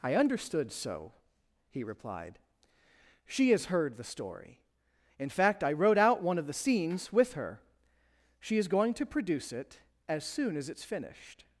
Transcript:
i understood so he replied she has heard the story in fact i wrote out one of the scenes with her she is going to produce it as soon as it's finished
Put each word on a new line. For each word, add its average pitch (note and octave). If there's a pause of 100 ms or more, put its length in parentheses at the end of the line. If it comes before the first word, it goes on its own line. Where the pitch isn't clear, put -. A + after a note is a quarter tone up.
i C3
understood A3+
so D#2+ (560)
he C3+
replied G2 (840)
she C4
has G3+
heard D#3
the A#2+
story F2+ (580)
in C#3
fact G3
i D3
wrote G3+
out A3
one F3
of D3
the D3
scenes F#3
with A#3+
her G#2 (800)
she -
is G#3
going G#3
to D4
produce F3
it - (260)
as D#3
soon A3+
as C#3
it's -
finished - (160)